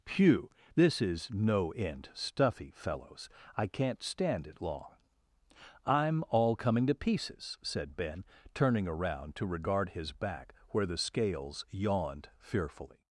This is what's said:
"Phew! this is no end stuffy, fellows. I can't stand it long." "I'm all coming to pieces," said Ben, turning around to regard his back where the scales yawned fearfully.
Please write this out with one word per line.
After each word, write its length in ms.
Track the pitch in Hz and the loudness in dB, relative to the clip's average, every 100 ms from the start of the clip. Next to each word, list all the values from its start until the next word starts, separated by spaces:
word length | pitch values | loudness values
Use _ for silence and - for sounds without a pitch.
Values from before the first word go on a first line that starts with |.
"Phew! 440 | - - 190 127 - _ - - | -4 6 8 8 2 _ -2 4
this 260 | 165 - | 4 4
is 280 | 98 82 - | -2 -2 -4
no 400 | 101 110 104 85 | 0 2 4 0
end 380 | - 92 69 - | -2 -6 -6 -14
stuffy, 580 | - - - 135 - 71 | -12 -8 2 2 2 -14
fellows. 580 | - - 71 - - - - - - | -8 -4 -4 -8 -18 -20 -20 -10 -6
I 120 | 107 | -4
can't 340 | - 131 120 | -2 -2 -2
stand 460 | - - 180 101 78 | -10 -2 -2 -2 -6
it 140 | - | -8
long." 340 | 82 73 - - _ _ _ _ _ - - - - | -6 -6 -10 -20 _ _ _ _ _ -20 -20 -10 0
"I'm 380 | 143 156 160 - | 2 2 0 2
all 260 | 113 113 113 | 4 4 2
coming 320 | 123 117 131 | 2 4 2
to 80 | 147 | 2
pieces," 640 | - 208 - - - - | 0 0 -4 -12 -14 -10
said 340 | - - 76 73 | -6 -6 -6 -6
Ben, 280 | 82 90 - - - | -6 -6 -14 -20 -16
turning 340 | - 135 113 90 | 2 4 4 0
around 480 | 80 90 71 71 - | 0 -2 -2 -8 -6
to 100 | 101 | -4
regard 440 | 85 82 98 95 | -2 0 0 0
his 220 | 87 78 | -6 -10
back 420 | - 104 78 - - - | -6 -6 -6 -12 -20 -4
where 160 | 107 98 | -2 0
the 120 | 85 | -2
scales 680 | - - 107 78 69 71 - | -4 0 0 -2 -6 -10 -10
yawned 600 | 95 104 98 76 71 - - | -4 0 0 -2 -8 -14 -20
fearfully. 600 | - 107 78 - 71 - _ | -4 -2 -2 -8 -16 -16 _